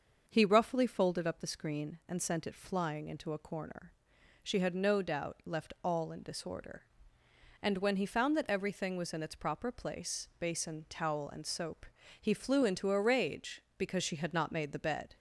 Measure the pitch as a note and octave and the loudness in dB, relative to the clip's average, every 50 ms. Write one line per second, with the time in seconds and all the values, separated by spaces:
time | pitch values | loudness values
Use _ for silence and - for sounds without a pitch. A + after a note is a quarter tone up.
0 | _ _ _ _ _ _ - A3+ G#3+ F3 G#3 A3 A3+ - - B3+ - - - - | _ _ _ _ _ _ 4 4 6 10 8 8 8 6 2 2 2 2 4 4
1 | F#3+ F3+ F3 F3+ E3 E3 D#3+ - - - - - - D#3+ D3 D3 D3+ D3+ E3 E3 | 4 4 4 2 -2 -2 -2 -2 -6 -8 -8 -6 -4 -4 -2 -2 -4 -6 -8 -12
2 | _ - F3+ F3+ - - E3+ E3 - - - - - - G3 F#3 F3 D#3 D3+ D3+ | _ -6 -4 -4 -2 -2 -2 -2 -2 -6 -12 -12 -8 -4 -2 0 0 -2 -2 -4
3 | D3+ D#3+ D#3 D3 - E3+ D3+ D#3 - - E3+ D#3 D3+ - - - - E3+ - _ | -6 -8 -10 -8 -6 -6 -6 -6 -6 -8 -8 -8 -8 -8 -12 -14 -16 -16 -20 _
4 | _ _ _ _ - - - _ _ - - G3 F3+ F#3 F3 F#3 F#3+ G3+ G#3 G3+ | _ _ _ _ -20 -20 -20 _ _ 0 2 2 2 2 2 2 4 4 4 4
5 | F#3+ E3+ D3+ C#3 D3+ - - - _ - E3 D#3 - - - _ - F3+ F3 E3 | 2 0 -2 -2 -2 -6 -8 -10 _ -4 -4 -4 -4 -6 -18 _ -2 0 0 0
6 | D#3+ D#3+ E3 - - - - - - F3+ - - - - - - _ _ _ - | -2 -4 -8 -10 -10 -8 -10 -8 -8 -6 -8 -8 -10 -12 -16 -16 _ _ _ -20
7 | - - _ _ _ _ _ - - - - _ - G#3 G3+ F3+ G3 G3+ G3+ F#3+ | -20 -20 _ _ _ _ _ -20 -20 -20 -16 _ 0 0 0 2 2 2 2 2
8 | G3+ F#3+ - A#3 B3 D4 D4+ D#4 - - G3+ F#3+ G3 G3+ - - G3+ F#3 F#3 F3+ | 0 2 2 2 4 4 4 2 2 2 0 0 0 -2 -2 -2 -4 -4 -2 -2
9 | F3 - - D#3+ D#3 D#3+ - - - D#3+ D3+ - - A#3+ - - - D#3 - - | -4 -4 -4 -6 -6 -6 -8 -4 -2 -2 -2 -2 -4 -6 -6 -4 -6 -6 -6 -4
10 | E3+ - - - - - _ _ F3 E3+ E3 - - E3+ D#3+ D#3 D#3 _ - - | -6 -6 -6 -6 -8 -12 _ _ -4 -2 -2 -2 -4 -6 -6 -10 -10 _ -8 -4
11 | E3+ D#3 D3+ D3 C#3+ - - D3+ D3+ - - - F3 D#3 D#3 _ - - _ _ | -2 -2 0 -2 -4 -6 -8 -8 -6 -6 -4 -4 -4 -6 -6 _ -16 -20 _ _
12 | - - - - - A3 G3+ - - - C4+ C#4+ C4 G3+ F#3 F3 - G3 G3 G3+ | -20 -20 -20 -4 0 0 0 0 2 2 4 6 6 4 4 2 2 2 2 4
13 | G3+ A#3 B3+ B3+ G3 C#3+ - - - - - - _ _ _ _ G3 - - F#3 | 4 4 4 4 2 0 -2 -6 -8 -12 -12 -12 _ _ _ _ -4 0 0 -2
14 | - - F3+ C#3 E3 D#3+ F3+ E3+ D3+ - - E3 D3+ C#3+ D3+ D3 - D#3+ C#3+ B2+ | 0 0 -2 -2 -2 0 2 0 0 2 0 -4 -4 -2 -6 -4 -2 -2 -2 -2
15 | - - - _ | -4 -10 -16 _